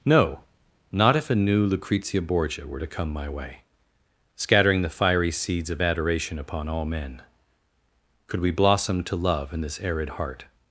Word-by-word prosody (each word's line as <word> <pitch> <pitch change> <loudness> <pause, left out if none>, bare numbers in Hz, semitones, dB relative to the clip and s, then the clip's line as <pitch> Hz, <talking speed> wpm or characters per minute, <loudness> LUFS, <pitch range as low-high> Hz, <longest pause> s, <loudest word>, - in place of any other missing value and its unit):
No, - - +5 0.5
not 110 +7 +6
if 155 -1 -1
a 130 - +2
new 100 0 +3
Lucrezia 100 0 -1
Borgia 85 -3 -2
were - - -9
to - - -6
come 80 -3 -5
my 75 -1 -7
way, 70 -1 -10 0.7
scattering 100 -2 +5
the 85 - -2
fiery 90 0 +2
seeds 85 0 -3
of 85 - -4
adoration 85 -1 0
upon 75 +1 -7
all 80 -1 -3
men, 75 -6 -7 1.1
could - - -4
we 90 0 +1
blossom 100 0 +3
to 95 - -4
love 85 -6 -1
in 80 -1 -5
this 75 0 -6
arid 80 -5 -3
heart. - - -8
85 Hz, 170 wpm, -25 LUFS, 80-100 Hz, 1.1 s, not